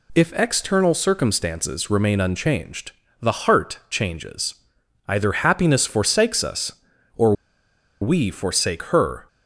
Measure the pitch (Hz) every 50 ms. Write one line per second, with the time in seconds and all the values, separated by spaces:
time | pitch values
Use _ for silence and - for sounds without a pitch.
0 | _ _ - 165 165 165 - - 214 233 - - - - 196 190 185 175 156 -
1 | - 190 196 190 - 110 98 - - 85 80 82 - - 65 78 - - 104 101
2 | 104 104 104 98 95 92 92 - - 156 143 90 - - - - - - _ _
3 | _ _ _ _ - 113 - - - - 214 143 - - - - _ _ - -
4 | 117 90 82 78 - - - - - - - _ _ _ _ _ _ _ _ _
5 | _ - 98 104 98 101 - - - 156 185 - 185 160 139 123 - - - 110
6 | 101 - - 214 220 226 - - - 71 - - - - - _ _ _ _ _
7 | _ _ _ - 117 110 101 - _ _ _ _ _ _ _ _ _ _ _ _
8 | 101 113 180 175 120 95 - - - 90 - - - 135 - 135 - - - 165
9 | 107 69 62 62 - _ _ _ _